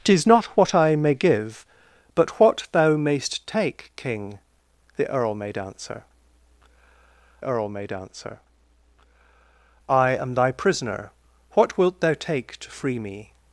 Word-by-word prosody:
"'Tis 190 -7 +5
not 230 -1 +7
what 195 -2 +5
I 155 -3 +5
may 150 -1 +2
give, 110 -4 0 0.5
but 165 - +1
what 220 0 +6
thou 155 -3 +4
mayst 145 -3 -2
take, 215 -1 -4
king," 105 -6 -8 0.6
the - - -1
earl 115 -5 -2
made 105 0 -8
answer 95 -1 -12 1.4
earl 115 -6 -3
made 100 -1 -10
answer. 95 -1 -14 1.5
"I 130 -1 +4
am 130 -1 -4
thy 130 0 +2
prisoner; 120 - -3 0.4
what - - +3
wilt 180 -1 +2
thou 165 -2 +2
take 145 -5 -6
to - - -13
free 130 -5 -5
me?" 105 0 -13
130 Hz, 135 wpm, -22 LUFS, 105-160 Hz, 1.5 s, not